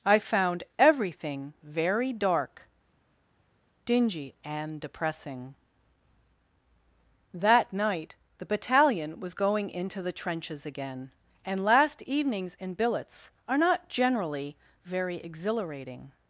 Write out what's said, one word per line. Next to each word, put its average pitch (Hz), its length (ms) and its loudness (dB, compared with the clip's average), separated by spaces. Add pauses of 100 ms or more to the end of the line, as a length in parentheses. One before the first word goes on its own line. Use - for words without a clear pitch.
I 208 140 6
found 185 460 0 (160)
everything 170 800 4
very 175 500 0
dark, 185 560 0 (1160)
dingy 220 580 0
and 151 380 -6
depressing. 139 760 -6 (1800)
That 208 380 4
night 196 440 -2 (240)
the 175 60 -8
battalion 208 760 2
was 180 120 -8
going 202 360 0
into 185 320 -6
the 180 100 -4
trenches 165 540 -8
again, 135 460 -8 (340)
and 190 180 -4
last 262 380 4
evenings 247 580 -2
in 185 140 -6
billets 208 580 -4 (160)
are 262 100 0
not 339 300 2
generally 165 720 -2 (260)
very 180 320 -4
exhilarating. 156 960 -6 (180)